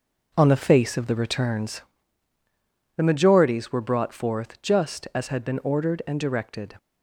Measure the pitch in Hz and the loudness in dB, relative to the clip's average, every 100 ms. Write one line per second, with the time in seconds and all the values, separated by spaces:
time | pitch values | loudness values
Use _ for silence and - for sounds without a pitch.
0 | _ _ _ - 147 135 - 143 113 - | _ _ _ 2 4 4 4 2 2 -6
1 | 117 113 113 - 123 110 110 - _ _ | -4 -4 -4 -4 -4 -4 -6 -10 _ _
2 | _ _ _ _ _ _ _ _ _ - | _ _ _ _ _ _ _ _ _ -2
3 | 160 147 185 196 143 117 - 127 110 120 | 0 4 6 6 6 0 -4 -6 -2 -2
4 | 113 - 117 110 113 - - 202 156 - | -2 -4 -4 -4 -8 -12 0 0 0 -8
5 | - 127 - 131 120 131 143 147 165 170 | -8 -8 -4 -6 -4 -6 -2 -2 -2 -4
6 | - 147 143 123 - - 101 - _ _ | -6 -4 -4 -4 -6 -12 -14 -16 _ _